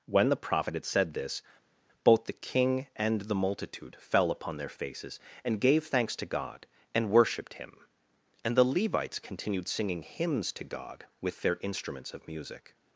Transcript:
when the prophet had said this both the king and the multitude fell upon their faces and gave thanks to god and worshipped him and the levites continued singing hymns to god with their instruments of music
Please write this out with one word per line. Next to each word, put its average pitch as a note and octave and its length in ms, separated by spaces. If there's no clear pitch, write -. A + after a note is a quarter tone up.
when G2+ 220
the C#3+ 140
prophet E2 300
had D#2+ 120
said F#2 280
this C#2 300
both A2+ 180
the - 80
king C3 640
and A2 240
the G#2 160
multitude F#2+ 640
fell F#2 320
upon D#2+ 240
their C#2+ 140
faces - 500
and A2 160
gave C#3+ 260
thanks A#2+ 300
to - 100
god - 400
and A2+ 180
worshipped A2 440
him - 280
and A#2 140
the B2+ 80
levites C3+ 560
continued F#2+ 480
singing F2+ 360
hymns D#3 500
to - 100
god B1+ 400
with - 220
their F2 180
instruments D#2+ 540
of D#2 140
music D#2 460